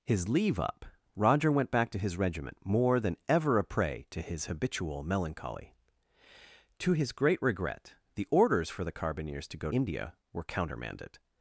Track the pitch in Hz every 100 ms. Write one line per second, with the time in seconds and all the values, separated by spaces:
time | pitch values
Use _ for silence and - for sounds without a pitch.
0 | - 107 90 147 214 110 60 - - _
1 | _ - 107 147 156 143 123 120 117 113
2 | 101 87 92 80 67 - 95 107 127 127
3 | 107 - - 165 156 113 92 - 82 62
4 | - - - 82 - 82 127 - 82 71
5 | 76 95 82 76 62 50 - _ _ _
6 | _ _ - - - - _ _ 180 160
7 | 131 - 143 185 131 92 82 50 - -
8 | _ - - 160 226 110 80 - 82 -
9 | 82 78 78 71 - 80 78 127 123 65
10 | 55 _ _ 87 - - 82 60 58 50
11 | - - _ _